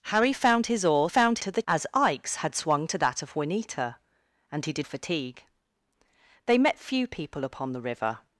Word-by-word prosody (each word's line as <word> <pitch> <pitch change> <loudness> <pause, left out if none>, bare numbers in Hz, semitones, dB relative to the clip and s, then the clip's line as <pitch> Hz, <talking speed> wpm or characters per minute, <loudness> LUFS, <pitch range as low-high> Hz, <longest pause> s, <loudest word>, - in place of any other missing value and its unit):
Harry 225 +5 +3
found 235 -4 +4
his 235 -4 0
oar 155 -2 +4
found 235 +4 +4
to 195 - -4
the 225 +3 -1
as 160 -3 +1
Ike's 270 -1 +2
had 155 - -4
swung 150 0 +1
to 190 - -2
that 125 -1 +1
of 145 - -13
Juanita, 150 - -3 0.5
and 150 0 -5
he 155 - -3
did 150 0 -5
fatigue. 140 -2 -6 1.0
They 240 0 +5
met 300 +4 +4
few 260 -4 -2
people 150 - -9
upon 135 0 -6
the 125 -1 -7
river. 115 -2 -4
160 Hz, 185 wpm, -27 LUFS, 140-235 Hz, 1.0 s, They